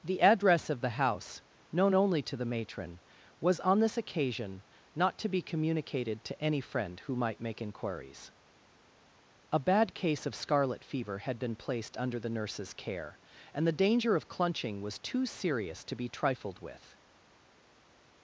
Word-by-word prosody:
The 185 +3 -2
address 190 -7 +7
of 135 -5 -3
the 125 -3 -1
house - - 0 0.3
(known 190 +4 +5
only 190 -6 +5
to - - -5
the 125 -1 -3
matron) 105 -7 -5 0.4
was, 180 +1 +3
on 190 +3 +5
this 225 +1 +3
occasion, 120 - -3 0.3
not 180 +3 +2
to 215 - -1
be 185 -3 0
communicated 150 -9 -2
to - - -8
any 155 -1 +2
friend 100 -8 -4
who 135 - -4
might 115 -3 -1
make 115 -1 -6
inquiries. 105 -2 -8 1.2
A - - +4
bad 195 +8 +4
case 155 -5 -1
of - - -3
scarlet 140 -4 +1
fever 110 -8 -5
had 125 +3 -4
been 115 -2 -3
placed 115 -1 -5
under 125 -1 -2
the 115 0 -4
nurse's 105 -4 -5
care, - - -8 0.3
and 155 +3 +1
the 165 -2 +1
danger 225 +3 +5
of - - -1
clunching 140 - -1
was 105 +1 -6
too 255 0 -1
serious 125 - -3
to - - -5
be 120 +1 -5
trifled 105 -10 -2
with. - - -15
135 Hz, 165 wpm, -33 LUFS, 115-180 Hz, 1.2 s, address